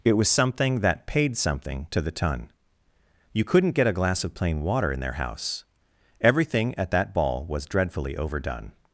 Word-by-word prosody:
It 115 Hz, -, +6 dB
was 110 Hz, 0 st, +4 dB
something 130 Hz, 0 st, +3 dB
that 100 Hz, -5 st, +1 dB
paid 145 Hz, -5 st, +1 dB
something 70 Hz, -4 st, -2 dB
to 90 Hz, -, 0 dB
the 80 Hz, +1 st, -5 dB
ton. 70 Hz, -8 st, -3 dB, 0.8 s
You 110 Hz, 0 st, +1 dB
couldn't 180 Hz, +3 st, +4 dB
get 130 Hz, -6 st, +3 dB
a -, -, +4 dB
glass 90 Hz, 0 st, 0 dB
of 90 Hz, -2 st, -6 dB
plain 80 Hz, -4 st, -2 dB
water -, -, 0 dB
in 65 Hz, -, -4 dB
their 65 Hz, -1 st, -4 dB
house. -, -, -5 dB, 0.6 s
Everything 120 Hz, -2 st, +4 dB
at 95 Hz, -2 st, -3 dB
that -, -, +1 dB
ball 65 Hz, +5 st, 0 dB
was 75 Hz, -2 st, -5 dB
dreadfully 75 Hz, -6 st, -2 dB
overdone." 75 Hz, -1 st, -6 dB
90 Hz, 180 wpm, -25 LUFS, 75-120 Hz, 0.8 s, It